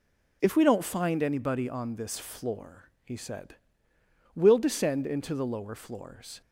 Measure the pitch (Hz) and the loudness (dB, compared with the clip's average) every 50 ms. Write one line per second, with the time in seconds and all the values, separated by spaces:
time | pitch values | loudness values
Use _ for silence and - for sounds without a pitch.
0 | _ _ _ _ _ _ _ _ - 190 - 311 320 302 240 185 170 - - 180 | _ _ _ _ _ _ _ _ 0 4 4 6 6 6 6 4 2 -4 -2 0
1 | 180 170 165 156 151 147 147 135 117 139 131 123 123 127 - 127 120 117 113 104 | 0 0 2 2 0 0 0 -2 -2 -2 -2 -2 -2 -4 -4 -6 -6 -6 -6 -6
2 | 113 107 - - - - - - - 123 107 101 98 85 87 92 - _ _ _ | -6 -8 -8 -10 -10 -14 -14 -8 -6 -6 -6 -6 -10 -18 -20 -20 -20 _ _ _
3 | _ - 123 110 - - 110 98 - - - _ _ _ _ _ _ _ _ _ | _ -12 -12 -10 -8 -10 -10 -10 -10 -16 -20 _ _ _ _ _ _ _ _ _
4 | _ _ _ _ _ _ _ 165 165 208 233 247 226 294 - - 196 156 135 139 | _ _ _ _ _ _ _ 6 8 8 8 8 4 0 0 2 0 0 2 0
5 | 135 143 143 143 139 - 156 135 135 123 117 107 101 104 110 - - - 120 101 | -2 -2 -4 -4 -4 -4 -4 -2 -2 -2 -2 -6 -6 -10 -12 -14 -12 -14 -12 -12
6 | 92 85 87 - - - - - _ _ | -12 -16 -18 -18 -18 -18 -18 -20 _ _